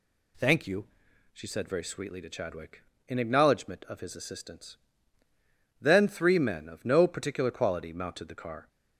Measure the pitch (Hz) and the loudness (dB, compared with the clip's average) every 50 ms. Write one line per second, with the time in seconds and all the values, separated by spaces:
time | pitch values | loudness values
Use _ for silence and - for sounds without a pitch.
0 | _ _ _ _ _ _ _ - - 127 - 120 - - 95 98 - _ _ _ | _ _ _ _ _ _ _ -2 2 2 2 2 0 -6 -6 -8 -8 _ _ _
1 | _ _ _ _ _ _ _ - - - - 107 95 - 95 87 85 - - - | _ _ _ _ _ _ _ -16 -14 -8 -6 -6 -6 -4 -6 -6 -6 -6 -10 -10
2 | 98 98 90 92 85 80 - - 87 82 - 80 78 - - - _ _ _ _ | -10 -10 -10 -12 -14 -12 -10 -10 -10 -10 -10 -12 -16 -16 -20 -20 _ _ _ _
3 | _ _ 127 127 120 113 127 139 151 147 123 92 - - 90 - - - 104 - | _ _ -4 -4 -2 2 4 6 6 6 6 4 -2 -12 -12 -12 -10 -12 -10 -10
4 | 92 90 - 82 - - 95 - - - 85 82 - - - _ _ _ _ _ | -10 -12 -12 -12 -12 -12 -12 -12 -12 -14 -16 -16 -18 -20 -20 _ _ _ _ _
5 | _ _ _ _ _ _ _ _ _ _ _ _ _ _ _ _ - 139 170 202 | _ _ _ _ _ _ _ _ _ _ _ _ _ _ _ _ 4 6 6 6
6 | 208 196 - - 165 175 185 175 143 113 90 78 78 80 82 - - 120 131 160 | 6 4 0 0 2 4 4 4 2 0 -2 -4 -10 -14 -18 -8 0 4 6 6
7 | 180 170 - 151 - 147 - - 131 120 - - 127 101 90 85 80 82 82 87 | 6 4 2 -6 -6 -6 -4 -2 -2 -2 0 0 0 0 0 -2 -6 -8 -8 -8
8 | 90 87 - - - 82 85 - - 82 78 78 - _ _ _ _ _ _ | -8 -8 -8 -12 -14 -14 -14 -14 -12 -12 -12 -12 -14 _ _ _ _ _ _